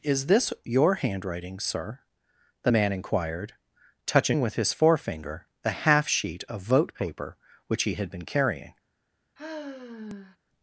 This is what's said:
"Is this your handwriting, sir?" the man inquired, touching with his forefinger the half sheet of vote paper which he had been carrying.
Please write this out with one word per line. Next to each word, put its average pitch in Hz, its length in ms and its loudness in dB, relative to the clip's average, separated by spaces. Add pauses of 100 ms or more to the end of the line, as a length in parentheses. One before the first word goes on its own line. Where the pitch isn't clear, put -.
"Is 135 220 0
this 185 280 4 (100)
your 143 320 4
handwriting, 95 640 -4
sir?" 92 400 -6 (640)
the 123 80 6
man 104 240 4
inquired, 90 600 -4 (520)
touching 160 360 4
with 113 140 -2
his 110 180 0
forefinger 82 720 0 (160)
the 107 80 0
half 151 360 2
sheet - 420 -4
of 110 120 -6
vote 131 340 2
paper 80 420 -6 (300)
which - 160 -2
he 98 120 0
had 95 140 -4
been 87 160 -10
carrying. 107 480 -2 (1900)